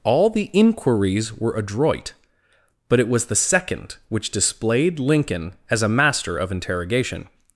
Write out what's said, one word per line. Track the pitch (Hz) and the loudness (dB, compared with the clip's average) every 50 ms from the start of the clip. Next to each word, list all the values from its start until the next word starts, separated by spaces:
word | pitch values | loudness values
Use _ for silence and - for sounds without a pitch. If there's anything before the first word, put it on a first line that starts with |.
| _ | _
All | 107 120 156 196 226 | 2 4 4 4 2
the | 220 220 196 - - | 2 0 -4 2 4
inquiries | 190 220 226 220 - - 143 120 104 98 95 95 107 110 107 110 | 6 6 6 4 2 0 2 2 4 2 2 2 0 -2 -4 -8
were | - 110 113 - | -4 -4 -4 -2
adroit, | 110 107 101 101 113 147 156 90 - - - - _ _ _ _ _ _ _ _ _ _ _ _ _ _ _ | -4 -6 -4 -2 0 0 0 0 -2 -6 -16 -18 _ _ _ _ _ _ _ _ _ _ _ _ _ _ _
but | 120 120 | 2 2
it | 120 | 2
was | 113 123 117 - | 2 0 -2 -2
the | - 107 | 0 -2
second | - - - 190 180 - - 92 - - - - - _ _ | -2 2 2 0 0 0 -2 -8 -8 -8 -16 -18 -20 _ _
which | 110 107 - - | -6 -6 -6 -4
displayed | - 104 - - - - 117 110 113 123 151 185 170 151 | -2 -2 -2 -2 -2 -2 -2 0 2 2 2 0 -2 -2
Lincoln | 127 139 156 151 143 - - 85 80 87 - _ _ - | 0 2 2 2 2 0 -4 -6 -6 -8 -12 _ _ -4
as | 120 107 110 | -2 0 2
a | 104 | 2
master | 110 127 147 147 131 - - 98 87 | 2 2 2 2 0 -2 -6 -4 -4
of | 82 92 92 | -4 -4 -4
interrogation. | 98 90 - - 92 90 87 87 117 127 120 - - - - - _ _ _ _ _ | -4 -6 -4 -4 -4 -4 -4 -2 -2 -2 -2 -2 -6 -10 -12 -16 _ _ _ _ _